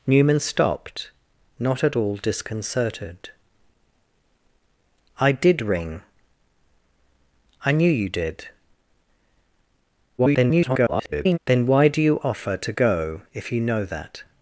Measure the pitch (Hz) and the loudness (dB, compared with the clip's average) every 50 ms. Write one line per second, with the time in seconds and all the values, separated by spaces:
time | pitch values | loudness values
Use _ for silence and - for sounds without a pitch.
0 | _ - 135 139 139 147 147 147 - - - - 151 107 76 - _ - _ - | _ 4 4 4 6 4 2 2 0 -2 0 0 2 2 0 -4 _ -14 _ -14
1 | - - _ _ _ _ _ _ _ _ _ - 120 131 131 131 - 147 - 123 | -16 -16 _ _ _ _ _ _ _ _ _ -4 -2 -2 -2 0 0 0 0 0
2 | 107 101 101 101 - 110 104 - - - - 110 101 - - 127 120 110 - - | -2 -2 -4 -4 -4 -4 -4 -4 -8 -8 -8 -8 -8 -4 -4 -2 -2 -2 -4 -8
3 | - 85 87 90 - - - _ _ _ _ _ _ _ _ _ _ _ _ _ | -12 -14 -14 -16 -20 -20 -20 _ _ _ _ _ _ _ _ _ _ _ _ _
4 | _ _ _ _ _ _ _ _ _ _ _ _ _ _ _ _ _ _ _ _ | _ _ _ _ _ _ _ _ _ _ _ _ _ _ _ _ _ _ _ _
5 | _ _ _ - 135 139 135 - - 120 - 147 117 104 95 85 82 80 78 90 | _ _ _ 0 2 2 2 4 2 2 2 2 0 -2 -2 -2 -2 -6 -10 -12
6 | - _ _ _ _ _ _ _ _ _ _ _ _ _ _ _ _ _ _ _ | -16 _ _ _ _ _ _ _ _ _ _ _ _ _ _ _ _ _ _ _
7 | _ _ _ _ _ _ _ _ _ _ _ _ - 139 143 156 170 175 160 117 | _ _ _ _ _ _ _ _ _ _ _ _ -2 0 2 4 4 4 2 2
8 | 101 92 - 87 82 80 78 - - - _ _ _ _ _ _ _ _ _ _ | -2 -2 -2 -4 -4 -4 -6 -8 -20 -20 _ _ _ _ _ _ _ _ _ _
9 | _ _ _ _ _ _ _ _ _ _ _ _ _ _ _ _ _ _ _ _ | _ _ _ _ _ _ _ _ _ _ _ _ _ _ _ _ _ _ _ _
10 | _ _ _ - 123 139 143 135 123 123 160 170 170 - 131 - 123 113 - - | _ _ _ 0 2 2 4 4 4 4 4 2 2 2 2 2 2 2 0 -4
11 | - - - 73 76 185 175 170 _ - 127 123 123 123 131 135 147 151 143 156 | -4 -4 -6 -2 0 0 0 0 _ 0 2 2 4 4 4 4 4 4 4 2
12 | 156 151 151 - - 135 110 - - 101 95 92 - - 104 - 123 113 95 82 | 2 2 2 0 -2 -4 -6 -4 -4 -4 -4 -4 -6 -8 -2 0 2 2 2 0
13 | 80 80 80 80 - _ _ 107 - - 123 117 117 120 117 107 101 90 82 78 | -2 -4 -6 -10 -14 _ _ -12 -8 -4 -4 -2 -2 -2 -2 -2 -4 -6 -8 -10
14 | 82 - - - - _ _ _ | -10 -14 -18 -20 -20 _ _ _